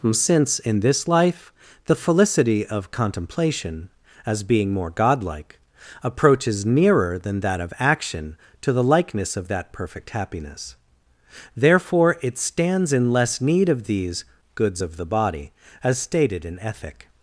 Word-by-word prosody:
since, 140 +5 +3
in 110 -5 -1
this 140 - +1
life, 170 0 +2 0.3
the 160 - +3
felicity 170 - +3
of 105 -4 -7
contemplation, 100 - -4 0.4
as 105 -1 -3
being 105 -2 +1
more 90 -4 -4
Godlike, 85 - -1 0.4
approaches 130 -9 +2
nearer 125 - +3
than 100 +2 -5
that 95 -3 -2
of 85 -1 -9
action 105 - -1 0.3
to 140 - 0
the 125 0 +1
likeness 135 - +1
of 95 -3 -7
that 90 -4 -6
perfect - - -12
Happiness, 70 -4 -9 0.8
therefore 170 +4 +4
it 125 -2 -5
stands 175 +5 0
in 125 -2 +2
less 120 0 +1
need 170 +8 +3
of 125 -9 0
these 95 -4 -4 0.3
goods 100 -4 -1
of 85 -3 -7
the 90 - -8
body 85 -7 -3 0.3
as 125 0 +1
stated 130 - -1
in 85 +1 -11
Ethic. 105 - -11
115 Hz, 145 wpm, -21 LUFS, 95-150 Hz, 0.8 s, therefore